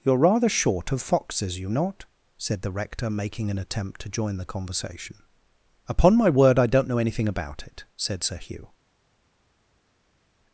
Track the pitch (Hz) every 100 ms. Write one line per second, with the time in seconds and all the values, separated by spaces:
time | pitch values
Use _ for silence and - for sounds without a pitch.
0 | 135 127 160 226 226 - 127 90 - 131
1 | - 170 - - 95 90 95 117 185 -
2 | - _ _ _ - 101 101 95 104 -
3 | 113 104 104 - 104 101 95 110 98 -
4 | 101 113 107 98 90 101 92 92 - 85
5 | - - _ _ _ _ _ _ - -
6 | 175 226 214 131 135 127 120 135 131 120
7 | 113 110 107 95 73 - - - - -
8 | - 92 - 90 - - - _ _ _
9 | _ _ _ _ _ _ _ _ _ _
10 | _ _ _ _ _